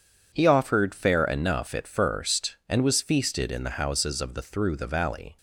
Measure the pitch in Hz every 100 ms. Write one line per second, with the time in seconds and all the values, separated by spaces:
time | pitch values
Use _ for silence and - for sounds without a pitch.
0 | _ _ _ - 160 139 - 113 101 -
1 | 98 87 78 71 85 67 - - - -
2 | 85 52 - - - - - 120 131 135
3 | - 151 - - 64 62 64 - 71 69
4 | 78 67 64 62 - 101 104 71 64 80
5 | 82 53 50 -